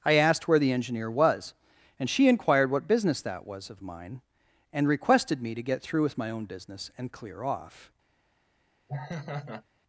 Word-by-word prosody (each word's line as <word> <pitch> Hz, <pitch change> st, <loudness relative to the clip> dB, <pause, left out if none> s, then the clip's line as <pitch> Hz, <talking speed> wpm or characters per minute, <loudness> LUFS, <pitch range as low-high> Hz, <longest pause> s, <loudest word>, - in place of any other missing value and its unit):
I 150 Hz, -, +4 dB
asked 160 Hz, +2 st, +4 dB
where 160 Hz, -2 st, +6 dB
the 140 Hz, -3 st, +2 dB
engineer 120 Hz, -3 st, -4 dB
was, 155 Hz, +7 st, +2 dB, 0.4 s
and -, -, -4 dB
she 270 Hz, 0 st, +5 dB
inquired 145 Hz, -, +4 dB
what 140 Hz, 0 st, -2 dB
business 210 Hz, -, +2 dB
that -, -, -9 dB
was 95 Hz, -1 st, -12 dB
of 100 Hz, -4 st, -19 dB
mine, 90 Hz, +7 st, -14 dB, 0.5 s
and 145 Hz, -1 st, 0 dB
requested 155 Hz, -, +2 dB
me 115 Hz, -1 st, -6 dB
to 120 Hz, -, -8 dB
get 130 Hz, +1 st, -3 dB
through 155 Hz, -1 st, -1 dB
with 145 Hz, -, -3 dB
my 110 Hz, -, -4 dB
own 110 Hz, -1 st, -8 dB
business 95 Hz, 0 st, -13 dB
and 125 Hz, 0 st, -10 dB
clear -, -, -14 dB
off. -, -, -8 dB
130 Hz, 170 wpm, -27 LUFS, 110-155 Hz, 0.5 s, where